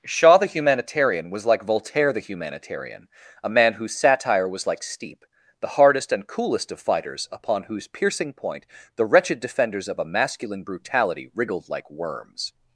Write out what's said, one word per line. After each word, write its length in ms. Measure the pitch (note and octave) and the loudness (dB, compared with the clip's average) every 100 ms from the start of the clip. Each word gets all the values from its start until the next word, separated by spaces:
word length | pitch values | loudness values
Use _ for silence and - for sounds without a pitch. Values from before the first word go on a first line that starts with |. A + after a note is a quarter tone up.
Shaw 340 | - - E3 F#3 | -10 6 8 8
the 100 | G3 | 4
humanitarian 800 | E3 D3 B2+ - D3+ C3+ F2 E2+ | 0 0 0 -2 0 0 0 -6
was 160 | G2+ | -4
like 180 | A2 A2 | 2 2
Voltaire 480 | G#2 A2 - D3+ C#3+ | 2 -2 -2 0 0
the 80 | A2 | 0
humanitarian, 880 | - F#2 D#2 C#2+ - D2 C2 G#1 F2 _ - - | -8 -10 -8 -10 -10 -10 -10 -16 _ _ -20 -10
a 60 | G#2 | 0
man 240 | A#2 A2+ | 4 4
whose 220 | G#2 A2 | 2 -8
satire 520 | - C#3+ C3 C3 G2+ F#2 | 2 4 4 2 0 0
was 180 | F#2 | -4
like 160 | - E2+ | -4 -4
steep, 420 | - - A2+ - _ _ _ _ | -8 -14 -16 -18 _ _ _ _
the 80 | - | -8
hardest 440 | - C#3+ C3+ - | 6 6 6 -2
and 140 | G#2 | -4
coolest 460 | - - A#3 A2+ - | -4 -6 -2 -2 -4
of 100 | F2 | -6
fighters, 480 | - E2+ D2 C2+ - | -2 -2 -2 -12 -12
upon 320 | - - G2+ | -10 -4 -4
whose 240 | - G#2+ - | -4 -10 -10
piercing 460 | - G3+ - D3+ | -4 -4 -2 -8
point 320 | - F#2 C#2+ _ - - | -8 -8 -8 _ -20 -18
the 100 | - | -4
wretched 340 | A2 D#3+ - C#3 | 4 4 4 -6
defenders 480 | A#2+ - A#2 G2+ F#2+ | -4 -2 -2 -2 -6
of 120 | F2+ | -6
a 60 | |
masculine 580 | D#2+ G2 C#3 - A2+ G2 | -4 -2 -2 -4 -10 -10
brutality 640 | F2+ F2+ - C3 G#2 D2+ C2 | -10 -12 -4 0 0 -4 -10
wriggled 340 | G#2 A#2 F2+ - | -6 -4 -4 -6
like 200 | C#2+ - | -10 -10
worms. 600 | D2 E2+ B1+ G#1+ - - _ _ | -10 -8 -8 -14 -14 -14 _ _